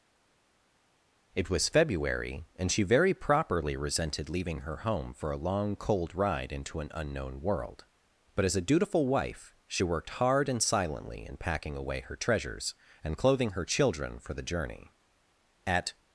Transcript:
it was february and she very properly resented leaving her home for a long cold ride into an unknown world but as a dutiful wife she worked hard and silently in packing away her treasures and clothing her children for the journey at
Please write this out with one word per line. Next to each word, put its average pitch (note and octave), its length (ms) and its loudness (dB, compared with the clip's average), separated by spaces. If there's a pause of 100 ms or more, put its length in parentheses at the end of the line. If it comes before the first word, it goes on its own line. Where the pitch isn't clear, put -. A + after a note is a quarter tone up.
(1400)
it F#2 140 -2
was E2+ 200 2
february C#2+ 760 0 (100)
and F2+ 160 0
she G#2+ 120 4
very D3 300 6
properly F2 640 0
resented D2+ 540 -2
leaving E2+ 300 -2
her D2 180 -8
home D2+ 360 -4
for D#2 160 -4
a C#2+ 80 -2
long G2 380 0
cold F2+ 400 0
ride E2+ 380 0
into C#2 260 -6
an D2+ 140 -6
unknown C#2 480 -6
world D#2+ 420 -2 (500)
but F#2+ 120 4
as F2+ 100 2
a F#2+ 60 4
dutiful D3+ 460 4
wife F2 460 -2 (120)
she - 180 -2
worked E2+ 280 0
hard C3+ 380 2
and B2 140 0
silently A#1 640 -2
in - 120 -10
packing D#2 380 -4
away C2+ 260 -4
her - 140 -10
treasures - 600 -2 (280)
and D#2 140 -2
clothing B2+ 340 4
her F2+ 140 -2
children C#2+ 540 0
for - 140 -8
the C2+ 100 -6
journey B1+ 480 -4 (760)
at F2+ 280 2 (220)